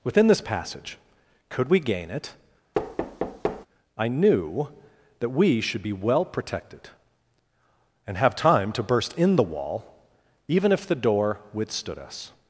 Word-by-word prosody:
Within 210 Hz, +1 st, +5 dB
this 210 Hz, -4 st, +6 dB
passage, 105 Hz, -6 st, -7 dB, 0.5 s
could 125 Hz, +1 st, -2 dB
we 190 Hz, -, +7 dB
gain 105 Hz, -, -3 dB
it, -, -, -8 dB, 1.6 s
I 110 Hz, -, 0 dB
knew 150 Hz, -, +2 dB, 0.5 s
that 120 Hz, 0 st, -3 dB
we 165 Hz, -, +4 dB
should 110 Hz, -, -2 dB
be 105 Hz, -1 st, -4 dB
well 105 Hz, +6 st, +2 dB
protected, -, -, -8 dB, 1.2 s
and -, -, -7 dB
have -, -, +4 dB
time 100 Hz, +2 st, +4 dB
to -, -, -2 dB
burst 120 Hz, -3 st, +1 dB
in 180 Hz, +3 st, +5 dB
the 170 Hz, -, +6 dB
wall, 85 Hz, -7 st, -6 dB, 0.6 s
even 195 Hz, +6 st, +3 dB
if 195 Hz, +1 st, +2 dB
the 175 Hz, -, +1 dB
door 105 Hz, -5 st, +1 dB
withstood 110 Hz, 0 st, -5 dB
us. -, -, -12 dB
125 Hz, 140 wpm, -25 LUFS, -, 1.6 s, we